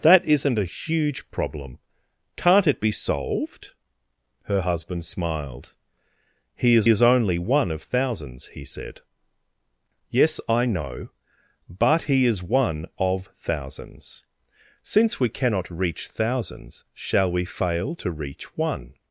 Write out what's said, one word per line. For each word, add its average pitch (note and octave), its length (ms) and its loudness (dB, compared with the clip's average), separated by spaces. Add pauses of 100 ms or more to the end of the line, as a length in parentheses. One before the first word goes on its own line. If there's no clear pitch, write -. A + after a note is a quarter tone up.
That F3 240 6
isn't C#3 320 2
a G2+ 80 0
huge D3+ 640 -4
problem. C#2+ 500 -6 (560)
Can't F#3+ 320 4
it C#3 120 0
be A2 120 2
solved?" E2+ 840 -4 (680)
Her G2 180 -2
husband F2 420 -2
smiled. D2+ 720 -4 (800)
"He A#2+ 200 4
is A2 140 6
is A2 140 6
only A#2 360 4
one G#2+ 320 0
of D#2 120 -4
thousands," E2 640 -4
he - 160 -10
said. - 360 -10 (1080)
"Yes, C3+ 380 2
I A#2+ 180 2
know; D2 420 -4 (600)
but B2+ 340 2
he C3+ 240 2
is G#2 160 2
one F2 440 0 (120)
of F#2+ 360 -2
thousands. C2+ 920 -8 (580)
Since - 360 2
we B2 100 2
cannot A2 420 -2
reach E2+ 380 -2
thousands, A2 840 -4
shall F#2+ 380 0
we F2+ 140 0
fail F2+ 520 -2
to - 140 -4
reach D2 460 -8
one? D#2+ 380 -4 (180)